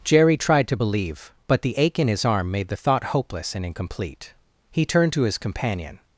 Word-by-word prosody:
Jerry 160 0 +6
tried 150 -7 +4
to - - 0
believe, 100 - -3
but - - +3
the 130 -2 -3
ache 160 +4 +2
in 155 - +3
his 105 -4 0
arm 100 -6 +1
made 100 -1 -3
the 105 - -4
thought 135 -2 +1
hopeless 135 -4 -3
and 95 -2 -5
incomplete. 90 +1 -9 0.4
He 160 - +1
turned 170 -1 +3
to 145 - +1
his 110 -4 +1
companion. 95 - -5
115 Hz, 205 wpm, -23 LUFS, 95-150 Hz, 0.4 s, Jerry